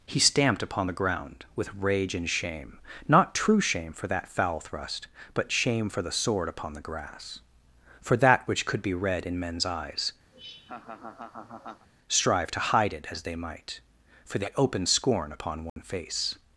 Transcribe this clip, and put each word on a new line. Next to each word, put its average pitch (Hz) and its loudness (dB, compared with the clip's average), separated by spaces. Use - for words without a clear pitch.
He - -2
stamped 135 4
upon 98 -2
the 90 -2
ground 90 -2
with 104 -4
rage 98 2
and 85 -2
shame; 80 -6
not 165 6
true 214 6
shame 82 -2
for - -8
that 92 -2
foul 87 0
thrust, - -10
but - -2
shame 113 0
for 101 -4
the 82 -4
sword 95 0
upon 78 -8
the 73 -12
grass, - -10
for - 4
that 127 6
which - 0
could 110 -2
be 98 0
read 90 0
in 90 -2
men's 85 -2
eyes, 80 -4
strive 92 4
to - 0
hide 107 6
it 76 -12
as 82 -8
they 85 -6
might, 82 -8
for - -6
the 101 -4
open 107 2
scorn 90 2
upon 78 -6
one 82 -10
face. - -6